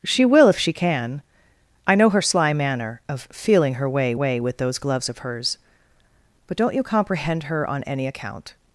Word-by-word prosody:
She 255 - +3
will 290 +3 +8
if 185 - +3
she 165 - 0
can. 145 -5 -3 0.6
I 195 - +5
know 220 +2 +6
her 205 -2 +2
sly 160 -5 +2
manner 125 -6 -4
of 135 -3 -9
feeling 170 -12 +2
her 135 +2 -3
way 130 -3 -1
way 130 -2 -2
with 125 +1 -5
those 125 -1 -3
gloves 130 -3 -3
of 120 - -11
hers. 120 -1 -4 0.9
But 180 - -8
don't 240 +3 0
you 265 - 0
comprehend 180 - -2
her 150 0 -3
on 140 -2 -5
any 135 -1 -5
account. 135 - -12
140 Hz, 190 wpm, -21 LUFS, 130-180 Hz, 0.9 s, will